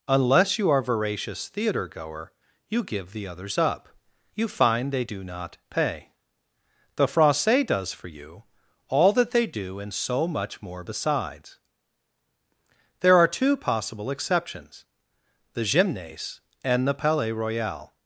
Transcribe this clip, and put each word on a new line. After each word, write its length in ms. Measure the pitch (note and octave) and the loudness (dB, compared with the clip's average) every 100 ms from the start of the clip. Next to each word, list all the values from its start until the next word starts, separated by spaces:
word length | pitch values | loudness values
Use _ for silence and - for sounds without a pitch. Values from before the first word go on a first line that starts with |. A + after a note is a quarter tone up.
| - | 2
Unless 500 | C3+ B2+ C#3+ G3 - | 2 6 4 4 2
you 120 | F#3+ | 2
are 120 | C#3 | 2
voracious 640 | B2 A2+ G#2+ G#2 - G2 - | 2 0 0 -2 -6 -8 -8
theater 400 | - A3+ C3+ F2+ | -4 -2 -2 -4
goer 460 | - D#2+ D#2 E2+ _ _ _ _ | -8 -10 -10 -12 _ _ _ _
you 160 | A3+ | -4
give 280 | G#3 G2+ F#2 | -2 -6 -6
the 160 | A2 F#2+ | -8 -8
others 300 | E2+ G2 - | -8 -6 0
up; 320 | D#3+ D2+ _ _ _ _ _ | 0 -2 _ _ _ _ _
you 140 | - A3 | -6 -4
find 440 | - A#2+ A2+ C#3 | 4 4 4 0
they 120 | C3+ | -2
do 220 | B2 G2 | -4 -6
not 340 | F#2 F2 F2 - _ | -8 -8 -10 -12 _
"pay"; 420 | - C#3 D#2 - _ _ _ _ _ _ _ _ - | -2 0 -2 -12 _ _ _ _ _ _ _ _ 0
the 100 | C#3+ | 2
Français 600 | - D3+ C#3 - C4 C4+ | 6 4 4 2 2 2
does 280 | G2 F#2 | -2 -2
for 140 | - F2+ | -10 -12
you 360 | D2 D2 F2+ _ _ _ _ _ | -14 -16 -18 _ _ _ _ _
all 260 | C3+ F3+ | 4 4
that 180 | G#3+ A#3+ | 4 2
they 140 | A#3+ A3+ | 0 0
do 340 | G#2+ F#2 G2 | -4 -6 -6
and 140 | G2+ | -8
so 340 | - - B2+ F3 | -8 -4 -2 0
much 340 | C3 G2 - | -2 -4 -8
more 220 | F#2+ F2+ | -10 -10
besides. 800 | F2 - D#3 C#3+ D#2+ D2 - - _ _ _ _ _ _ _ _ _ _ _ _ _ _ | -8 -4 -2 0 -2 -10 -20 -20 _ _ _ _ _ _ _ _ _ _ _ _ _ _
There 160 | F3+ F#3 | 6 8
are 100 | E3+ | 6
two 300 | - C4+ C#4 | 4 2 2
possible 540 | - A2+ - G#2 A2 | 0 -2 -4 -6 -6
exceptions 760 | C#3 - F3 - E2+ D2 - _ _ _ _ _ _ _ | -6 0 -2 -2 -16 -16 -20 _ _ _ _ _ _ _
the 100 | - | -6
Gymnase 760 | G#2 D3 G3+ G#2+ E2 D#2+ - - _ _ | 0 2 2 -2 -8 -12 -14 -14 _ _
and 240 | C3+ B2 C3 | 0 2 2
the 80 | |
Palais 380 | C#3 D3+ D#3 A2+ | 0 0 0 0
Royal. 600 | A2 A2 A2+ G#2+ D2+ C#2 _ | -2 -2 -2 -4 -6 -12 _